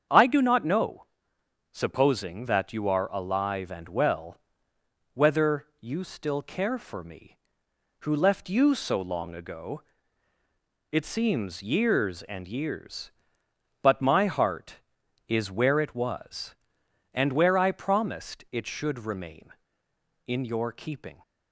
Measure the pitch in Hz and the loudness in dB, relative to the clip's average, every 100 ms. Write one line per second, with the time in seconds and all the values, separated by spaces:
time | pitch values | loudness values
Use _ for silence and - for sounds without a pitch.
0 | _ 151 247 285 247 240 156 196 123 - | _ 8 8 4 4 2 2 -2 -2 -8
1 | _ _ _ _ _ _ _ - 113 - | _ _ _ _ _ _ _ -4 -4 2
2 | 139 123 92 90 120 101 95 110 101 95 | 2 2 -6 -8 0 0 0 -4 0 0
3 | 95 101 92 95 98 98 90 85 82 95 | 0 -6 -2 -2 0 -4 -6 -12 -8 0
4 | 143 80 82 - _ _ _ _ _ _ | 0 0 -6 -18 _ _ _ _ _ _
5 | _ - 151 151 156 147 - _ 117 160 | _ 2 4 4 2 0 -6 _ -8 -8
6 | 185 - 151 143 - - 202 254 - 98 | -8 -8 -4 -4 -6 -4 -4 -4 -8 -10
7 | 82 78 - _ _ _ _ _ _ _ | -10 -16 -20 _ _ _ _ _ _ _
8 | 151 147 180 196 - 202 294 269 - 107 | -2 4 4 2 -2 4 4 2 0 -2
9 | 90 87 85 85 87 82 87 147 _ _ | 0 -4 -4 -8 -10 -10 -8 -10 _ _
10 | _ _ _ _ _ _ _ _ _ 156 | _ _ _ _ _ _ _ _ _ -4
11 | - - 233 147 98 87 101 165 240 165 | -2 -2 0 0 -2 -6 -2 0 2 2
12 | 101 85 - 98 90 120 156 87 82 - | 0 -6 -10 -10 -8 -6 -6 -8 -10 -14
13 | - _ _ _ _ _ _ _ 135 131 | -14 _ _ _ _ _ _ _ 6 6
14 | 131 165 202 147 107 85 - - _ _ | 4 4 2 2 0 0 -12 -20 _ _
15 | _ _ _ 113 98 95 127 147 151 120 | _ _ _ -2 -2 0 2 2 -2 -4
16 | 123 98 - - - _ _ _ _ _ | -4 -4 -10 -14 -14 _ _ _ _ _
17 | _ - 139 131 175 185 185 190 - 196 | _ 0 0 4 4 4 2 0 0 0
18 | 214 87 - - - 120 - - 151 131 | 0 -6 -10 -16 -8 -8 -6 -6 -4 -4
19 | 110 95 85 78 - - _ _ _ _ | -6 -6 -8 -12 -20 -20 _ _ _ _
20 | _ _ - 123 120 113 117 - - 143 | _ _ -6 -4 -2 -2 -4 -6 -10 -10
21 | 87 71 _ _ _ | -12 -18 _ _ _